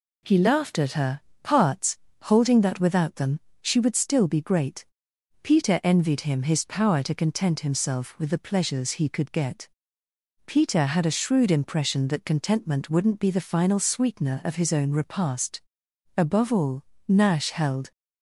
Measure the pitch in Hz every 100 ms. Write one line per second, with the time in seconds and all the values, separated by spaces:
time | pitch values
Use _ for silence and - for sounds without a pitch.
0 | _ _ - 190 196 294 294 - 139 151
1 | 131 139 - - - 285 160 - - -
2 | - _ - 214 240 240 190 185 180 185
3 | 160 - 135 147 - _ - 247 233 -
4 | - 277 170 156 - 185 139 - - _
5 | _ _ _ _ - 311 262 170 180 180
6 | 160 143 147 131 131 160 - 185 220 151
7 | 135 151 160 - 185 156 143 135 - 131
8 | 123 - 151 170 - 196 170 135 127 -
9 | 147 - 143 165 131 - - _ _ _
10 | _ _ _ _ - 294 311 175 139 165
11 | 165 - - 262 233 156 139 160 139 139
12 | 135 147 - 151 - 220 160 139 - 160
13 | 214 208 196 185 - 170 185 202 - -
14 | 254 - 139 135 - 160 165 151 143 147
15 | 147 - 165 127 - - _ _ _ _
16 | _ - 156 202 233 226 139 131 _ -
17 | - 196 208 160 - - 147 135 131 _
18 | _ _